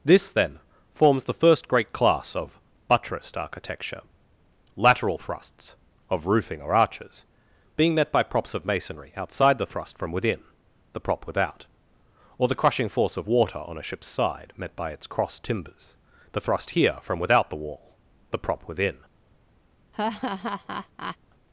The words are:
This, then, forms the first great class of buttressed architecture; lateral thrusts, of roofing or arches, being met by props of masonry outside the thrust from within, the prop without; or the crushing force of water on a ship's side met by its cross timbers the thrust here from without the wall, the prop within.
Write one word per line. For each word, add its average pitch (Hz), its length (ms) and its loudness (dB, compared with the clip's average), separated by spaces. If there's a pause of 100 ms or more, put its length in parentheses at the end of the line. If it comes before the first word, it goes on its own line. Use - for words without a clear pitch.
This, 170 280 6
then, 80 280 0 (300)
forms 139 360 4
the 123 80 -4
first 165 340 4
great 120 260 2
class 90 420 2
of 82 240 -6 (280)
buttressed - 500 0
architecture; - 640 -8 (760)
lateral 107 440 4
thrusts, - 560 -10 (340)
of 82 160 -2
roofing 98 340 0
or 73 140 -2
arches, - 520 0 (520)
being 165 160 2
met 156 180 0
by 123 120 2
props - 320 -4
of 87 100 -6
masonry 90 500 -4
outside 131 440 2
the 98 60 0
thrust - 340 -10
from 85 120 -4
within, 95 300 -2 (520)
the - 60 -8
prop - 280 -4
without; 82 400 -4 (720)
or 127 80 4
the 123 120 -2
crushing 135 300 2
force 107 260 0
of 92 140 -6
water 113 320 2
on 80 180 -10
a 78 60 -10
ship's - 240 -8
side - 480 -4
met 90 220 -10
by 82 160 -6
its - 120 -14
cross - 360 -4
timbers - 560 -10 (340)
the - 80 -6
thrust - 320 -2
here 95 300 2
from 90 180 -6
without 107 300 2
the 80 80 -8
wall, 76 420 -12 (320)
the - 80 -4
prop - 300 -6
within. 82 300 -2 (2500)